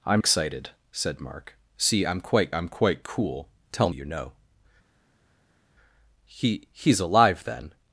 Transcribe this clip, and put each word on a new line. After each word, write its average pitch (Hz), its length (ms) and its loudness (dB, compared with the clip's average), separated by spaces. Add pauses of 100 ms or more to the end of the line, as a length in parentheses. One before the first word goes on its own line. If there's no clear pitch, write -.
'I'm 107 180 2
excited,' 76 540 -2 (200)
said 71 300 -8
Mark; - 360 -14 (200)
'see 98 280 0
I'm 90 160 -2
quite 98 340 0
I'm 87 160 -4
quite - 360 0
cool... 71 440 -6 (240)
tell - 180 2
you 69 160 -6
know. 73 280 -8 (1900)
He - 460 -4
he's 117 280 2
alive 92 460 4
then 60 280 -10 (200)